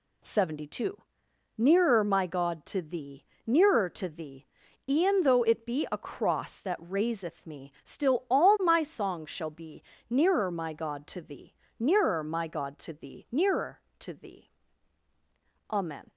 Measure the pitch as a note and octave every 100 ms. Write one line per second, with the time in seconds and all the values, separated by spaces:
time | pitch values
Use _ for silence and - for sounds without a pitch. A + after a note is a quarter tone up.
0 | _ _ - - F3 D3+ D3+ - A3 -
1 | _ _ _ _ _ - B3 F4 F4 A3+
2 | G#3 G3 F#3 F3+ F3 E3 - G3 D3+ E3
3 | C#3+ C#3 _ _ - C4+ G4+ C#4 F3+ -
4 | F3+ D#3+ D3+ C3+ _ _ _ _ - C#4+
5 | F#4 G4+ C#4+ B3 A3+ A3+ - B3+ D#4+ G#3
6 | - - G3+ D3+ D3 - F#3+ F3 E3+ G3
7 | A#3 G#3+ F3 - D#3+ D3 C#3 _ - -
8 | C#4+ B3+ - C4+ F4+ G#4 F4+ E4 D#4 -
9 | G3 E3+ D#3 - D#3 D#3 D#3+ D3 _ -
10 | _ B3 F4 D#4+ F#3+ E3+ D#3+ D#3 D#3 D3
11 | D3 F#3 D3+ C#3+ - _ _ _ A#3 G4+
12 | D4 E3+ D3+ E3 E3 D#3+ C#3 C#3+ - D3+
13 | C#3 B2+ - B3 G4 D4 C3+ C3+ _ _
14 | - F3+ - B1 _ _ _ _ _ _
15 | _ _ _ _ _ _ _ G#3 F3 C3
16 | -